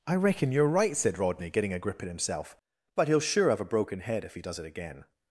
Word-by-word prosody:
"I 175 - +1
reckon 185 -7 +2
you're 145 +2 +5
right," 185 +1 +3
said - - +2
Rodney, 90 -1 -2
getting 105 +2 -1
a 90 - -4
grip 100 +2 -6
at 95 - -7
himself; 85 -2 -4 0.4
"but 170 - +3
he'll 155 0 +5
sure 155 +7 +3
have 105 - +1
a - - -5
broken 100 0 -2
head 110 -1 -4
if - - -15
he 85 - -12
does 90 0 -8
it - - -10
again." 80 -3 -12
105 Hz, 260 wpm, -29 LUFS, 90-150 Hz, 0.4 s, you're